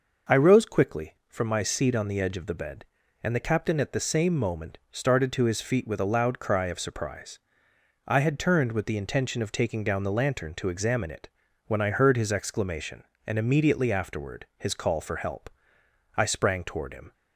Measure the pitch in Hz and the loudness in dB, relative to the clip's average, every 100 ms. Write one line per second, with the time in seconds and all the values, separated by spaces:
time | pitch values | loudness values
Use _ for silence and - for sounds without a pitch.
0 | _ _ - 135 156 214 - - 135 - | _ _ 2 6 10 8 8 2 2 0
1 | 78 _ _ - 113 110 98 - 131 117 | -10 _ _ -6 -2 0 0 2 2 2
2 | 104 98 95 92 78 82 76 69 - _ | -2 0 -2 -4 -8 -8 -8 -12 -20 _
3 | _ _ - 120 - 160 - 156 127 - | _ _ -4 -4 0 0 2 0 0 -2
4 | - 160 175 165 101 82 85 - _ - | 0 2 2 2 0 -4 -10 -16 _ -4
5 | 131 127 131 - 117 107 - 127 110 101 | 2 4 2 2 0 0 -2 -2 -2 -2
6 | 98 113 120 120 - 98 92 85 - - | 0 0 0 -2 0 0 0 -4 -8 -8
7 | 71 67 - - _ _ _ _ _ _ | -10 -10 -18 -20 _ _ _ _ _ _
8 | - 135 151 143 180 175 123 113 101 107 | 0 2 2 0 0 2 2 -2 -2 -4
9 | 98 139 127 120 104 - 120 113 104 98 | -2 -2 -2 -4 -4 -2 -2 0 -2 0
10 | 98 104 139 - 80 - 92 92 107 123 | 0 0 0 -2 -8 -6 -4 -2 -2 -2
11 | 82 - - _ _ _ _ 107 104 104 | -4 -10 -18 _ _ _ _ -2 0 4
12 | 135 123 104 101 - - 95 80 - 60 | 4 4 0 -2 -2 -4 -4 -4 -8 -14
13 | - _ - 107 113 143 151 123 127 98 | -20 _ -6 -2 2 4 4 2 0 0
14 | 87 78 69 60 - _ 101 - 98 80 | -4 -8 -10 -12 -18 _ -6 -2 -2 -2
15 | - 80 90 67 - _ _ _ _ _ | -4 -6 -6 -8 -18 _ _ _ _ _
16 | _ - 107 - 107 92 85 80 67 64 | _ -2 -2 0 0 0 -6 -8 -8 -12
17 | 65 _ _ | -20 _ _